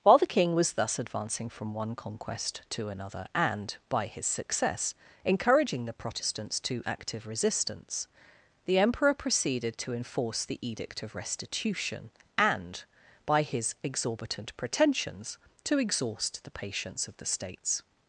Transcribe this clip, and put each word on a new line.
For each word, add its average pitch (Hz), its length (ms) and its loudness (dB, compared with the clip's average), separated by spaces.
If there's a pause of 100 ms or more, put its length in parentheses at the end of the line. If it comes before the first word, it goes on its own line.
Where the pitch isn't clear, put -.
While 220 140 12
the 330 80 6
king 175 300 4
was 175 180 4
thus 107 240 0
advancing 113 500 -4
from 110 280 -6
one 110 180 -4
conquest - 760 -8
to 107 160 -4
another, 95 480 -8
and, 107 420 0 (100)
by 110 200 0
his - 180 -10
success, - 720 -2 (280)
encouraging 233 600 2
the 113 80 -6
Protestants - 680 -6
to 123 260 -4
active - 400 -8
resistance, - 800 -2 (580)
the 185 140 4
Emperor 247 340 4
proceeded 123 640 0
to - 160 -4
enforce 120 500 -2
the - 160 -6
Edict - 440 -6
of 110 100 -10
Restitution, - 960 -4 (260)
and, 101 480 0 (420)
by 151 160 6
his 131 320 -2 (100)
exorbitant 117 720 -4
pretensions, 123 840 0 (260)
to 294 140 2
exhaust 139 680 -2
the - 60 -12
patience - 560 -6
of - 120 -18
the 107 80 -10
states. - 560 -4 (260)